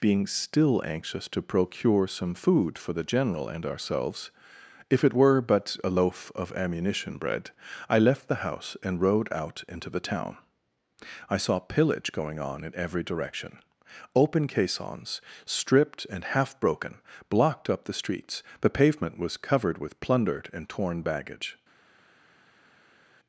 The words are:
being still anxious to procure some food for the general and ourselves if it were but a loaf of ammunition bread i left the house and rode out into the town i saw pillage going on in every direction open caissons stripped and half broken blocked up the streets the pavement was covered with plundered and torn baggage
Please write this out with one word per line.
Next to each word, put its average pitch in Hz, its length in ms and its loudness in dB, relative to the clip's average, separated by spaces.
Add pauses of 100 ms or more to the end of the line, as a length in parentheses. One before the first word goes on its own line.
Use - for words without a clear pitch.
being 101 240 4
still 143 580 2
anxious 80 440 -6
to - 160 -4
procure 95 640 2
some 90 260 -4
food 120 460 2
for - 120 -8
the 82 120 -2
general 90 440 0
and 80 180 -8
ourselves 69 640 -4 (580)
if 131 140 4
it 143 100 4
were 135 280 6
but 107 420 2
a 95 80 0
loaf 90 420 2
of 90 200 -6
ammunition 90 680 -4
bread 58 320 -4 (360)
i 113 120 4
left 120 280 4
the 135 140 -2
house - 400 -6
and 92 180 -2
rode 104 320 4
out 82 380 -6
into 85 220 -10
the 90 80 -4
town 85 400 -6 (880)
i 104 80 2
saw 101 220 0
pillage - 520 0
going 78 280 -6
on 69 240 -6
in 80 100 -10
every 87 300 -4
direction - 560 -6 (560)
open 151 320 4
caissons - 760 -4 (240)
stripped - 600 2
and 95 180 -8
half - 360 -2
broken 76 400 0 (300)
blocked 131 400 2
up 95 140 -2
the 101 100 -6
streets - 480 -6 (200)
the 110 100 4
pavement 139 480 2
was 87 180 -4
covered 101 400 0
with - 220 -10
plundered 113 520 0
and 85 160 -10
torn 85 360 -4
baggage - 560 -6 (1700)